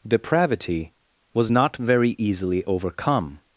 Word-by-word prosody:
Depravity 115 - 0 0.4
was 115 0 +2
not 125 +5 +3
very 120 -1 +2
easily 95 -4 -1
overcome. 90 - -2
110 Hz, 100 wpm, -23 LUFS, 90-125 Hz, 0.4 s, not